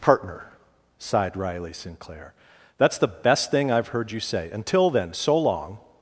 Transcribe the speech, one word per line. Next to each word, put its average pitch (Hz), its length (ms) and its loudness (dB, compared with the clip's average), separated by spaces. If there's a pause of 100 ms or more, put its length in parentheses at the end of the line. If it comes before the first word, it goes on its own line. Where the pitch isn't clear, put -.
"Partner," - 500 2 (460)
sighed 98 380 0
Riley 87 380 -6
Sinclair, 80 600 -16 (440)
"that's - 200 4
the 143 100 2
best - 460 2
thing 139 200 2
I've 117 180 0
heard 113 220 -4
you 110 80 -6
say. 85 320 -6
Until 185 380 2
then, 92 240 0
so 147 240 0
long!" 98 420 -2 (220)